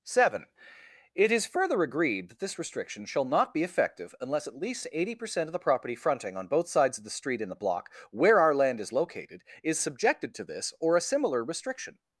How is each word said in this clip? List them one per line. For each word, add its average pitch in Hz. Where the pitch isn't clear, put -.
Seven 185
"It 208
is 226
further 339
agreed 123
that 107
this -
restriction 107
shall 139
not 143
be 151
effective 98
unless 139
at 117
least 233
eighty 180
percent 214
of 160
the 175
property 123
fronting 113
on 92
both 165
sides 135
of 107
the 104
street 123
in 104
the 90
block 92
where 185
our 160
land 131
is 98
located 110
is 156
subjected 151
to 101
this 82
or 165
a 170
similar 170
restriction." -